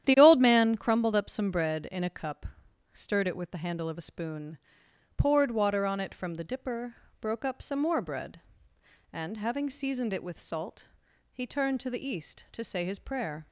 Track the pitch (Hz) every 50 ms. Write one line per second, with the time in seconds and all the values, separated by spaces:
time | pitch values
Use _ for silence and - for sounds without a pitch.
0 | - - 262 262 285 320 330 254 254 240 233 233 226 226 226 214 - 247 226 233
1 | 226 226 208 208 202 - - - 202 196 175 175 160 156 156 156 151 - - 185
2 | 180 180 _ - - 151 143 _ - - - - - - _ _ _ _ _ -
3 | - - 208 202 190 185 - - 175 - - 165 156 175 170 165 165 165 156 165
4 | - - _ - 165 160 156 151 151 151 160 - _ _ _ _ _ _ _ _
5 | _ _ _ - - 285 294 294 285 247 226 220 208 202 196 202 196 196 196 196
6 | 196 - - - 190 175 170 160 165 - 247 262 _ 254 240 233 240 240 233 -
7 | - _ _ _ - 214 220 - - 269 254 _ - - 277 285 294 330 349 262
8 | 180 156 143 127 135 139 - - _ - - _ - _ _ _ _ _ - _
9 | _ _ - 165 160 165 220 214 208 226 240 285 285 277 269 - - 269 269 247
10 | 247 220 190 180 - 180 175 - - - 170 156 170 - _ - - _ _ _
11 | _ _ _ _ _ _ _ - 247 240 - 285 269 269 269 247 - 254 233 -
12 | - 277 233 165 - - - - - _ - - 233 - - 180 175 180 202 196
13 | _ - 262 262 214 160 147 160 156 _